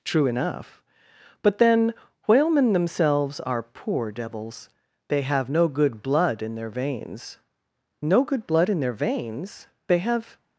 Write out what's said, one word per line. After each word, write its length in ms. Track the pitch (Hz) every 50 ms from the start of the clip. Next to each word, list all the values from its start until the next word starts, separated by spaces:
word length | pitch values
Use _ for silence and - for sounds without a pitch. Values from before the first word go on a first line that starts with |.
| _
True 220 | - - 160 143
enough, 580 | 127 117 123 147 180 - - - - - _ _ _ _ _ _ _ _ - - - _ _ -
but 160 | 208 208 -
then 340 | 233 233 226 226 226 226 226 - - _ _ _ _
whalemen 460 | - 220 262 302 330 320 294 262 233 202
themselves 680 | 175 175 165 - - 165 151 147 147 143 139 143 -
are 200 | - 131 127 117
poor 500 | 113 _ _ - - 226 190 135 117 107
devils; 560 | 104 120 117 - - 107 107 113 113 - - _ _ _ _ _ _ _ _ _
they 120 | 143 143
have 300 | 135 135 147 135 127 117
no 180 | 143 160 175
good 340 | 156 135 147 151 139 117 107
blood 400 | - 131 139 156 180 151 113 101
in 140 | 110 110 113
their 140 | 113 113 113
veins. 680 | 101 127 131 143 135 107 - - 90 120 - - - _ _ _ _ _ _ _ _ _ _ _ _ _
No 220 | - 151 180 240 277
good 220 | - 277 240 -
blood 240 | - 160 160 175 202
in 100 | 202 165
their 140 | 135 127 117
veins? 760 | 107 143 202 277 226 127 113 110 123 175 202 - - - _ _ _ _
They 100 | - 180
have 400 | 175 180 233 240 233 220 - - _ _ _ _